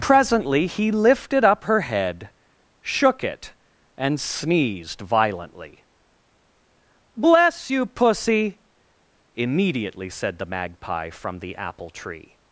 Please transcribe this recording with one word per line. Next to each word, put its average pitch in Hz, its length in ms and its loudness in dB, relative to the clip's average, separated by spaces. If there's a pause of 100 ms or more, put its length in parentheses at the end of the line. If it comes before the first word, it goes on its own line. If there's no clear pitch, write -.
Presently 202 640 4
he 214 240 -2
lifted 233 540 2
up 208 220 4
her 214 160 0
head, 98 480 -4 (520)
shook - 400 0
it, - 320 -8 (420)
and 139 240 -2
sneezed 117 800 -4
violently. 90 840 -2 (1300)
"Bless 330 540 4
you, 262 180 -2
Pussy," 220 760 0 (760)
immediately 120 760 -2
said 92 300 -6
the 92 80 -8
magpie 87 640 -8
from 90 300 -10
the 87 160 -12
apple 90 340 -12
tree. - 480 -16 (140)